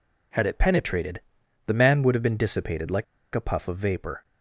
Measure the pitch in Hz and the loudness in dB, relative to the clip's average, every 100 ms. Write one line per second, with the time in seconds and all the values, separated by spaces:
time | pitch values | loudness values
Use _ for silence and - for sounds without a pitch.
0 | _ _ _ - 101 - 185 185 - 90 | _ _ _ -2 -2 2 4 4 0 -4
1 | 80 90 _ _ _ _ - 110 127 143 | -6 -10 _ _ _ _ -4 4 4 6
2 | 127 117 117 110 110 - 87 80 80 95 | 2 2 0 0 -2 -2 -4 -6 -2 -4
3 | - _ _ 117 - 87 - 90 101 90 | -4 _ _ -6 -2 -4 -4 -4 -4 -4
4 | 85 - _ _ | -6 -12 _ _